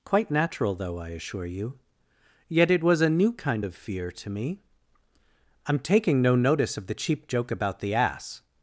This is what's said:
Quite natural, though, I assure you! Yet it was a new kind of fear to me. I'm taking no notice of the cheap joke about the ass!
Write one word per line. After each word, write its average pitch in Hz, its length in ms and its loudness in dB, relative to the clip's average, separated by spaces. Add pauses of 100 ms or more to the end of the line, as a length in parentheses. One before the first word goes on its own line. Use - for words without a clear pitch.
Quite - 260 0
natural, 147 440 0
though, 90 220 -6
I 82 120 -8
assure 85 360 -8
you! 98 340 -8 (680)
Yet 165 220 4
it 175 140 2
was 165 180 4
a 160 80 4
new 185 240 4
kind 113 320 -2
of 92 120 -6
fear 90 360 -6
to - 200 -12
me. 123 300 -6 (1040)
I'm 143 120 0
taking 160 440 2
no 123 120 6
notice 127 420 2
of 98 100 -8
the 107 80 -4
cheap - 320 -4
joke 120 240 -2
about 98 300 -2
the 101 120 -2
ass! 107 480 -2 (220)